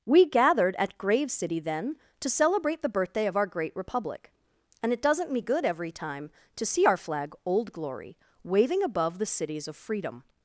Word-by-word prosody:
We 335 +10 +9
gathered 250 - +5
at 195 0 -1
Grave 230 +8 +1
City 170 -7 -2
then 165 - -4 0.2
to 275 - -3
celebrate 315 +3 +2
the 290 - -1
birthday 195 +1 -1
of 200 -1 -2
our 205 0 +3
great 165 -4 -5
republic, 215 +7 -6 0.5
and 230 +1 +1
it 235 - -5
doesn't 300 +2 +2
me 245 -3 0
good 265 - 0
every 170 -1 -2
time 150 -3 -9 0.3
to 225 - -4
see 360 - +3
our 190 - +6
flag 150 -3 -6
Old 215 +5 0
Glory 150 -7 -9 0.3
waving 250 - +3
above 170 - -1
the 215 - -1
cities 155 -5 -4
of 155 - -10
freedom. 180 - -7
205 Hz, 190 wpm, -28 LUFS, 165-265 Hz, 0.5 s, We